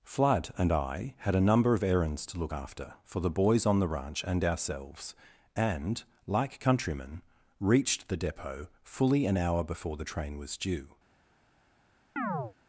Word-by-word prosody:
Flood 140 -1 +2
and 90 -2 +3
I 80 - -2
had 100 -2 0
a 95 - +5
number 115 +5 +6
of 110 - +1
errands 90 -6 +1
to - - -8
look 80 -1 -4
after 70 -4 -9
for - - -5
the 90 - +1
boys 100 +6 +4
on 100 -1 +5
the 95 -2 +2
ranch 75 -1 -4
and 90 0 0
ourselves, 75 -4 -3 0.4
and, 110 0 -1 0.2
like 135 +1 -1
countrymen, 80 - 0 0.4
reached 115 +7 +4
the - - -2
depot - - -6
fully 135 +1 +2
an 100 - +2
hour 85 -1 +1
before 85 -2 -6
the 80 - -8
train 75 -3 -6
was 75 0 -7
due. 75 -5 -5
90 Hz, 155 wpm, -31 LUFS, 75-110 Hz, 0.4 s, number